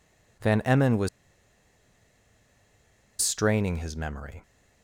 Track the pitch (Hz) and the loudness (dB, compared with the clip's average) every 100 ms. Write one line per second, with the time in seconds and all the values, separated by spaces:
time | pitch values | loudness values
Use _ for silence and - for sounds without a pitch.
0 | _ _ _ _ 107 107 127 131 135 110 | _ _ _ _ 0 2 4 4 4 2
1 | 98 _ _ _ _ _ _ _ _ _ | 0 _ _ _ _ _ _ _ _ _
2 | _ _ _ _ _ _ _ _ _ _ | _ _ _ _ _ _ _ _ _ _
3 | _ - - - 107 107 101 85 82 80 | _ -6 -4 0 2 2 0 -2 -6 -6
4 | 78 71 71 - _ _ _ _ | -6 -8 -14 -18 _ _ _ _